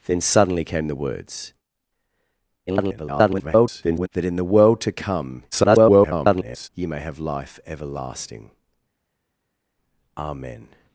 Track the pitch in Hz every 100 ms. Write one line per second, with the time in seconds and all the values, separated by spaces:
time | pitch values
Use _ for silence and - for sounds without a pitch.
0 | - 90 - 110 95 87 80 82 78 69
1 | 69 50 - - - _ _ _ _ _
2 | _ _ _ _ _ _ - 92 95 78
3 | 78 - 104 95 80 110 120 - 85 85
4 | 90 90 90 87 90 104 107 113 110 -
5 | 101 90 67 64 _ - 98 110 110 101
6 | 101 - - 92 - - - - 87 73
7 | 78 73 78 71 67 - - 76 73 69
8 | 64 62 - 57 55 _ _ _ _ _
9 | _ _ _ _ _ _ _ _ _ _
10 | _ - 76 69 65 57 55 _ _